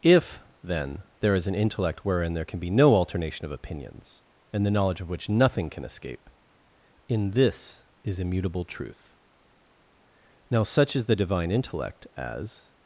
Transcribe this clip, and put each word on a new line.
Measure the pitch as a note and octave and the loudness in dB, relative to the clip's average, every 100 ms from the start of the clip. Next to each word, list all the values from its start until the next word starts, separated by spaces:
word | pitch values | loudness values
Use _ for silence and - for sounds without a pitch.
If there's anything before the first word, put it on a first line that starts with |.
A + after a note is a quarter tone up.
If, | D#3+ F3 - - - _ | 8 6 6 -18 -20 _
then, | F2+ E2 C#2 C#2+ - _ | -4 -4 -4 -8 -14 _
there | G#2 | 2
is | F#2+ F2 | 2 0
an | |
intellect | F#2+ A2 - F2+ - | 0 0 0 -2 -2
wherein | G2 F2+ E2+ | -2 0 0
there | E2+ | -2
can | D#2+ F2 | -4 -6
be | F2 | 0
no | G#2 D3 | 6 6
alternation | G2+ F2 F2+ D#2+ - | 6 4 -2 -6 -6
of | D2+ | -10
opinions, | C#2 - D#2 A1+ G1+ - - _ _ _ | -10 -10 -12 -12 -16 -20 -20 _ _ _
and | G#2 | -2
the | G2+ | 2
knowledge | G#2 F#2+ F2+ | 2 2 0
of | F2 | -6
which | E2+ - | -8 -2
nothing | G#2+ C3 - D#2+ | 2 2 2 -6
can | - | -8
escape, | A#1+ - B1+ A#1+ - _ _ _ _ _ _ _ - | -12 -12 -12 -14 -18 _ _ _ _ _ _ _ -4
in | A2+ G2+ | -2 0
this | G#2+ B2 - - - _ _ | 2 2 2 -12 -16 _ _
is | - F#2 | -8 -4
immutable | F2+ F#2 F2+ F2 | -2 -2 -2 -4
truth. | F2 - B1 - - _ _ _ _ _ _ _ _ _ _ _ _ _ _ | -8 -10 -12 -14 -20 _ _ _ _ _ _ _ _ _ _ _ _ _ _
Now | A#2 | 0
such | G#2 - C#3+ | 2 2 2
is | C#3 | 2
the | A2+ | 0
divine | G2+ F#2 F#2 E2+ | 0 2 0 2
intellect, | A2 - E2 A1+ - - - | 0 -2 -6 -8 -10 -16 -10
as | B1 A1+ G#2+ - - _ | -8 -8 -10 -14 -20 _